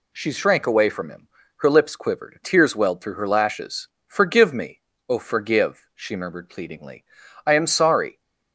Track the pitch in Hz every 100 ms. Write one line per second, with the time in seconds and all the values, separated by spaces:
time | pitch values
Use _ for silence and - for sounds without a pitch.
0 | _ - 156 131 196 190 - 110 107 -
1 | 80 58 _ _ _ _ 147 151 - -
2 | - 92 - _ - 185 143 107 98 90
3 | 104 92 101 104 107 - - - - _
4 | _ - 185 233 208 127 80 - _ _
5 | - 120 - 113 104 110 82 - _ _
6 | - 101 90 87 90 - 80 78 71 64
7 | _ _ - - - 151 160 - 160 139
8 | 76 _ _ _ _